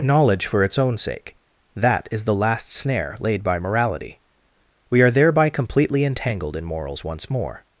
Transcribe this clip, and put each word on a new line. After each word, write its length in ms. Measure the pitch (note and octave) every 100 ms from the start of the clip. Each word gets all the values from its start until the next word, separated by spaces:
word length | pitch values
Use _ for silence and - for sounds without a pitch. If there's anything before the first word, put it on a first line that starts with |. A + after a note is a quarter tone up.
"Knowledge 440 | C3+ D3 C#3 F#2+ -
for 160 | G#2
its 160 | G2 -
own 180 | C3 A2+
sake" 400 | - A#1+ - _ _ _ _
that 340 | G2 A#2 G#2+ -
is 120 | A2
the 120 | A2
last 380 | G2+ G#2+ A2+ -
snare 420 | - C#3 A#2+ D2 -
laid 240 | A2 G#2
by 160 | G2 F2
morality: 600 | F#2 A2 A#2+ D#2+ C#2 - _ _ _ _ _ _ _
we 100 | B2
are 80 | B2
thereby 400 | B2 D#3+ D#3+ D#3
completely 540 | D3 A#2 - D3+ C#3+
entangled 500 | C#3+ C3 B2+ G2+ D2+
in 100 | E2
morals 380 | E2 D#2+ C#2+ C#2+
once 260 | D#2+ D#2+ -
more. 360 | C3 D2+ G#1+ _ _